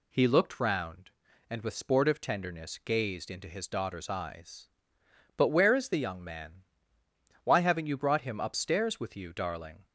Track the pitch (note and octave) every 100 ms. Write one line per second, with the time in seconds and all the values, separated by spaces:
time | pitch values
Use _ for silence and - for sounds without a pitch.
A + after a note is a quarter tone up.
0 | _ - B2+ C#3 - - A2+ F#2+ E2 E2+
1 | - _ _ _ _ A2+ G#2+ - - C3
2 | C#3+ C#3+ - G#2 F2+ E2 D#2+ - - A2+
3 | G#2+ F2+ - F2+ F2+ F#2+ - G2+ F#2+ F2
4 | - F#2+ E2 E2 E2 - - _ _ _
5 | _ _ _ - C3+ D#3 G3+ C4 B3 E3
6 | A2 F#2 F2 D#2+ D#2 F2 _ _ _ _
7 | _ _ _ _ - D#3+ F3+ E3 D#3 C#3
8 | C#3+ D3+ B2 G#2+ G#2+ - - F3+ A3+ -
9 | A2+ G2+ F2+ E2+ F2+ E2+ D#2+ F2 _